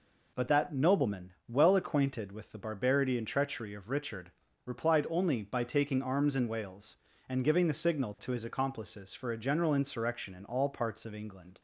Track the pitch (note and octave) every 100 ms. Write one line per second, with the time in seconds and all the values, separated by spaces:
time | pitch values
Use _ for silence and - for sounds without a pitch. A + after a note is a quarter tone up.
0 | _ _ _ - B2 D3 D3+ C#3 D#3 G3
1 | A#2+ G2 F2+ _ - A#2+ E3 G3 - D3
2 | C#3 A#2+ G2 G#2 - G#2 A2 G#2 B2+ C#3
3 | C3 B2 A2+ C#3 C#3+ - A2 G#2 F#2+ C#3
4 | C#3+ G2+ F2 _ _ _ - A#2+ D#3+ D#3
5 | C#3 E3 F#3 A#2+ G2+ B2 A#2+ D3 C#3+ C3
6 | C3 C3+ D3 C3 A#2 A2+ G2 F#2+ - -
7 | _ _ - B2+ C3 D3+ F3 C#3+ E3+ D#3
8 | A2+ G#2 - A#2+ A#2 - C3+ B2 G#2+ G#2
9 | F#2+ - B2 A2+ A#2 D#3 E3 C#3+ C3+ A#2
10 | A2+ A#2+ - F#2 G2 B2 C#3 - A2+ G#2
11 | A2+ G#2 G#2+ F#2+ F2 F#2